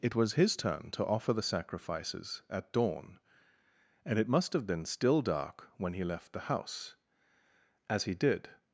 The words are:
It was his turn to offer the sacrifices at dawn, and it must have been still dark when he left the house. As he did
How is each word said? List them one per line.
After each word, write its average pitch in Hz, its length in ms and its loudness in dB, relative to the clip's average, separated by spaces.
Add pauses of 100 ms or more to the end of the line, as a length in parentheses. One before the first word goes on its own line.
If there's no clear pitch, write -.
It 117 140 0
was 113 180 4
his 180 240 4
turn 87 360 -4
to - 140 0
offer 110 280 2
the 107 80 0
sacrifices 85 1040 -6
at - 240 -6
dawn, 92 480 0 (840)
and 110 120 2
it 110 120 2
must 165 240 2
have 131 120 -2
been 82 200 -2
still 143 340 4
dark 80 560 -2
when 90 160 -2
he 92 120 -4
left 85 280 -6
the - 160 -8
house. - 480 -6 (920)
As 107 140 2
he 98 100 -2
did 101 360 2 (240)